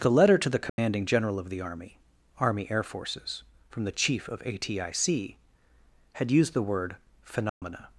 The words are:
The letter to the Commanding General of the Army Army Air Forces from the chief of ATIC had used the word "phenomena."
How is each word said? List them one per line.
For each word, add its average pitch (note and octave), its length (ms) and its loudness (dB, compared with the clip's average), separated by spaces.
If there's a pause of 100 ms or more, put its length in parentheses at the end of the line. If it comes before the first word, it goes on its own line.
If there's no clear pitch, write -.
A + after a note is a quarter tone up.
The C3+ 80 4
letter E3+ 300 8
to - 100 -2
the B2+ 80 0
Commanding G#2+ 480 -2
General A2 320 2
of F#2 140 -8
the F#2 100 -6
Army F2 380 -12 (380)
Army A2 320 0
Air A2 120 0
Forces - 600 -8 (260)
from A2+ 160 -6
the G2 80 -2
chief - 380 -2
of A2 140 -8
ATIC G2+ 920 -2 (800)
had A#2+ 160 -2
used D3+ 240 4
the B2 80 2
word F#2+ 340 -2 (260)
"phenomena." F#2 680 -6 (120)